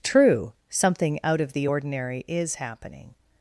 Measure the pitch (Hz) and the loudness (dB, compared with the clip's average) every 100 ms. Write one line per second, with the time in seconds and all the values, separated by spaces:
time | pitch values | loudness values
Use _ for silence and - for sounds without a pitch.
0 | - 269 277 123 107 _ _ - 190 175 | 4 6 6 4 -2 _ _ 0 0 2
1 | 160 151 156 160 143 139 139 143 143 135 | -2 -2 -2 -2 -2 -2 -2 -2 -4 -8
2 | 127 127 - 170 165 - 123 113 - - | -6 -8 -6 -6 -4 -6 -10 -10 -16 -18
3 | - - _ _ | -20 -20 _ _